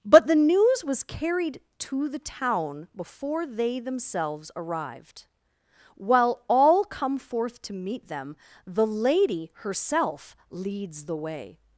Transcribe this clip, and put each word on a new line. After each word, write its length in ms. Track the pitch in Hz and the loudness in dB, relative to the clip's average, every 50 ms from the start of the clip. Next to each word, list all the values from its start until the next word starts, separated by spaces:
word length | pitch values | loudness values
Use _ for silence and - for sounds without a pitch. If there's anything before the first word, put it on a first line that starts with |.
| _ | _
But 260 | 208 277 320 - | 10 8 8 8
the 80 | 262 320 | 8 2
news 500 | 311 302 302 349 392 415 480 523 466 349 | 4 4 4 4 6 4 4 4 2 -2
was 180 | 285 269 - | -6 -6 -6
carried 580 | - - - - 302 330 349 359 349 320 247 - _ _ _ _ | -6 -12 -10 -6 -4 -2 -2 -2 -4 -4 -8 -10 _ _ _ _
to 300 | - - 269 269 285 294 | -10 -6 -4 -4 -4 -4
the 100 | 254 294 | -6 -8
town 680 | _ - - - - 247 226 180 160 147 143 147 165 _ _ | _ -12 -10 -6 -2 -2 -2 -2 -2 -4 -8 -10 -14 _ _
before 500 | 190 175 - - _ 277 285 302 320 339 | -12 -12 -12 -10 _ -6 -4 -4 -4 -4
they 340 | 285 226 208 233 240 247 254 | -6 -4 -2 -2 -2 -2 -4
themselves 720 | 226 262 262 254 226 - - 180 160 151 151 151 156 - - | -6 -6 -8 -8 -8 -6 -4 -4 -4 -4 -4 -8 -12 -12 -12
arrived. 720 | 175 165 165 170 160 151 131 120 131 160 - _ - - _ _ _ _ _ _ _ _ _ _ _ _ _ _ | -10 -6 -6 -6 -6 -6 -8 -12 -14 -18 -20 _ -20 -20 _ _ _ _ _ _ _ _ _ _ _ _ _ _
While 460 | - 196 202 254 247 240 247 240 - _ - | -12 0 4 4 4 4 2 0 -4 _ 2
all 360 | 240 254 277 302 339 392 403 | 4 6 8 8 6 6 2
come 340 | _ - - 285 262 277 262 | _ -4 -6 -4 -4 -4 -4
forth 420 | - _ 247 233 226 240 226 - | -6 _ -4 -4 -4 -4 -6 -12
to 100 | - - | -14 -12
meet 340 | 202 190 180 190 233 240 _ | -10 -8 -6 -6 -8 -8 _
them, 300 | - 156 143 131 143 151 _ - - - - _ | -10 -8 -8 -8 -10 -14 _ -20 -20 -20 -20 _
the 220 | 190 175 208 220 | -6 0 2 2
lady 640 | 220 214 214 220 254 302 370 403 285 190 165 160 160 _ | 2 2 0 2 2 4 4 4 2 2 -4 -6 -10 _
herself 840 | - - 208 185 - - - 294 330 - 170 147 143 - - - _ _ _ | -10 -8 -6 -6 -6 -4 -2 0 0 0 0 -4 -8 -16 -20 -20 _ _ _
leads 560 | 131 175 185 202 202 202 202 180 156 147 147 | -10 -8 -6 -6 -6 -6 -8 -10 -10 -14 -8
the 120 | 151 165 | -6 -6
way. 420 | 151 156 156 160 143 107 95 - _ _ _ _ | -6 -4 -6 -8 -8 -10 -14 -16 _ _ _ _